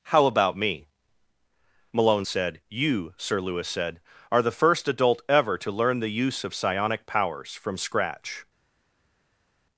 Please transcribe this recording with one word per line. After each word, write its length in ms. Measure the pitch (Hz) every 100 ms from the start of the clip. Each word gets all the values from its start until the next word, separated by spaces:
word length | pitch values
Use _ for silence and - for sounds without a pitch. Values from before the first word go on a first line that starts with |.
"How 200 | - 160
about 320 | 139 110 95 87
me?" 300 | 104 80 - _ _ _ _ _ _ _ _ _ _
Malone 320 | 117 110 104
said. 380 | 95 98 90 78 _
"You," 460 | 110 151 113 82 -
Sir 240 | - 101
Lewis 260 | 92 87 85
said, 320 | - 85 82 _ - -
"are 120 | 120
the 100 | 117
first 340 | - 160 170 -
adult 360 | 127 127 117 -
ever 300 | 147 110 90
to 140 | -
learn 260 | 101 120 123
the 120 | 110
use 340 | 107 131 -
of 100 | 98
psionic 500 | - 101 95 107 110
powers 480 | - 107 95 71 -
from 220 | - 107 92
scratch." 680 | - 110 87 73 - - - _ _ _ _ _ _ _ _ _ _ _ _